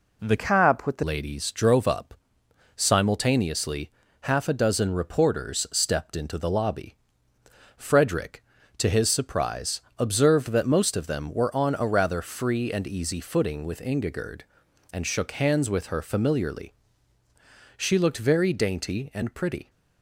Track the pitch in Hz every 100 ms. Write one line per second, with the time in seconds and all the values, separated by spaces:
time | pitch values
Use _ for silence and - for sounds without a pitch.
0 | _ _ 110 110 - 196 170 - - -
1 | - 76 73 71 - - 110 127 107 67
2 | - - _ _ _ _ _ - - 101
3 | 101 107 127 131 87 76 - 73 76 _
4 | _ _ - 139 - 131 113 104 98 90
5 | 82 - 156 87 65 - - - - 80
6 | - 82 73 80 85 101 113 - - _
7 | _ _ _ _ _ _ - _ - 143
8 | 139 82 - - _ _ _ - 101 110
9 | 113 - 131 90 62 58 - - _ -
10 | 120 101 147 156 123 113 127 160 208 95
11 | 76 73 76 80 120 135 139 139 117 104
12 | 92 87 - - 123 120 120 104 78 92
13 | 82 87 - 165 98 76 78 82 - 143
14 | 82 - - - - _ _ _ _ 92
15 | 85 - 92 - 139 151 117 95 - 80
16 | - 104 123 151 80 - - _ _ _
17 | _ _ _ _ _ - - - - 190
18 | 170 - 110 160 185 131 101 92 - 98
19 | 139 104 117 - 180 - - _ _ _